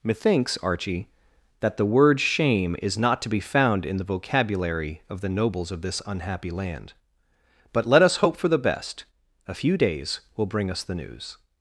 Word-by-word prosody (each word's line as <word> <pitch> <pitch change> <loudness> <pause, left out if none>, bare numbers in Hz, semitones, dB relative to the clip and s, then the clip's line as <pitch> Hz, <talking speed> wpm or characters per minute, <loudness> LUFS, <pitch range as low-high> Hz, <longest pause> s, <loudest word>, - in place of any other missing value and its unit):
"Methinks, 125 - +1
Archie, 90 +1 -4 0.5
that - - -1
the 105 - +2
word 135 +6 +6
shame 110 - +2
is 100 0 -2
not 120 +2 +2
to 115 - -5
be 110 -2 0
found 115 -4 +2
in 95 - -4
the 95 - -4
vocabulary 90 - -2
of 95 -3 -10
the 100 - -4
nobles 95 -3 -2
of 90 -4 -8
this 95 +1 -4
unhappy 95 -2 -7
land. 85 -4 -8 0.8
But 115 -1 0
let 125 - +8
us 180 -1 +6
hope 170 -1 +3
for 175 +1 0
the 165 -2 +4
best; - - -3 0.4
a - - -8
few 170 +8 0
days 75 - -1 0.2
will 110 -1 -1
bring 100 -1 -3
us 90 - -4
the 95 - -8
news." 85 - -11
100 Hz, 185 wpm, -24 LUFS, 90-120 Hz, 0.8 s, let